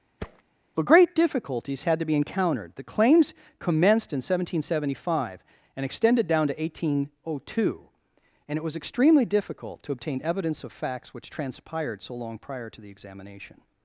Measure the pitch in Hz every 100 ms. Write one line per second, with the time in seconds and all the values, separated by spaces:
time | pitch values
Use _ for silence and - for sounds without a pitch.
0 | _ _ - _ _ _ _ - 156 339
1 | 349 - 339 - - 123 127 135 165 160
2 | 160 151 147 196 180 131 87 - 127 -
3 | 233 330 302 - - _ - 156 185 220
4 | - 135 - 180 180 165 - 156 147 135
5 | - 160 117 92 _ _ _ - 135 -
6 | 226 247 170 160 147 143 156 - 160 143
7 | 143 _ - 147 - - 196 85 - _
8 | _ _ _ _ - 151 160 151 - -
9 | 277 302 196 208 - - 110 90 - 131
10 | - 131 160 180 165 151 120 - 139 127
11 | - 117 - - 139 - - 160 143 104
12 | - 120 117 113 - 131 117 - 104 98
13 | 98 98 98 98 - - _ _